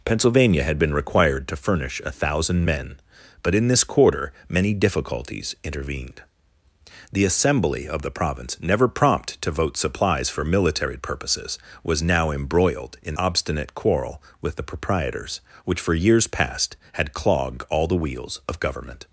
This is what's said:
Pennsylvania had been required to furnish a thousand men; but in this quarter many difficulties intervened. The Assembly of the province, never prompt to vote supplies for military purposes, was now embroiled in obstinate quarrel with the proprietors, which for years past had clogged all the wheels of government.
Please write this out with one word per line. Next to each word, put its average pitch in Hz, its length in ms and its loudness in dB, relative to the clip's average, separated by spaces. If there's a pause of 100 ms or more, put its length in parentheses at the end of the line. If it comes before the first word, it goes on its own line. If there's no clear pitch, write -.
Pennsylvania 113 600 4
had 76 160 -2
been 76 140 2
required 73 540 2
to - 80 -6
furnish 76 480 -4
a 73 80 -6
thousand 82 560 0
men; 71 360 -4 (420)
but 85 100 0
in 113 140 4
this 123 160 4
quarter 73 500 4 (160)
many 92 240 2
difficulties 67 920 -2
intervened. 69 580 -8 (880)
The 98 140 2
Assembly 87 640 2
of 73 140 -6
the 71 80 -6
province, 64 500 -6
never 104 260 2
prompt - 540 0
to 87 100 -4
vote 78 260 -2
supplies 78 520 0
for 71 160 -4
military 78 540 0
purposes, - 600 -6 (240)
was 80 200 -2
now 82 280 2
embroiled 71 720 0
in 78 140 -8
obstinate 87 580 -2
quarrel 69 480 0 (180)
with - 160 -4
the - 120 -10
proprietors, 65 720 -4 (240)
which 90 160 -2
for 85 140 0
years 110 340 4
past - 480 -6 (160)
had - 220 -6
clogged 67 560 -2
all 78 180 0
the 87 140 0
wheels 62 460 -8
of - 120 -8
government. 62 420 -8 (100)